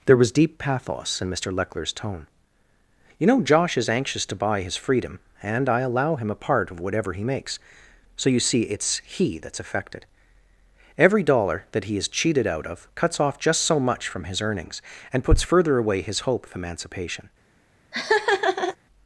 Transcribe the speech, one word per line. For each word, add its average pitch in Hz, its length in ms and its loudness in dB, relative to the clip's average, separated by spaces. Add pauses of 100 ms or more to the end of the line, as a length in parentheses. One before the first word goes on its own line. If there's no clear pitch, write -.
There 135 100 10
was 120 140 4
deep 156 260 2
pathos - 640 -6
in 92 80 -2
Mister 90 220 -6
Leckler's 90 420 -4
tone. 92 320 -8 (920)
"You 160 80 4
know 247 160 4
Josh 160 340 4
is 117 100 0
anxious 113 380 -2
to 107 100 -6
buy 101 260 0
his 90 140 -6
freedom, 98 440 -2 (240)
and 117 260 0
I 117 120 2
allow 131 340 0
him 110 160 -4
a 101 40 -4
part 117 360 0
of 87 80 -12
whatever 98 340 -4
he 95 100 -8
makes; 127 360 -6 (560)
so - 120 -2
you 127 120 4
see 117 220 2
it's - 440 -4
he 95 320 -2
that's - 220 -12
affected. - 480 -8 (920)
Every 196 240 6
dollar 107 520 2
that 107 100 0
he 101 140 -2
is 90 100 -4
cheated 143 400 0
out 80 180 -4
of - 300 -12
cuts - 240 -2
off 143 180 0
just 160 240 2
so 156 180 2
much 127 280 -2
from 92 160 -8
his 90 180 -6
earnings, 104 400 -4 (320)
and 127 100 0
puts 151 200 6
further 165 340 4
away 107 240 2
his 98 200 -4
hope 123 260 -2
of - 80 -20
emancipation." 87 720 -10 (1800)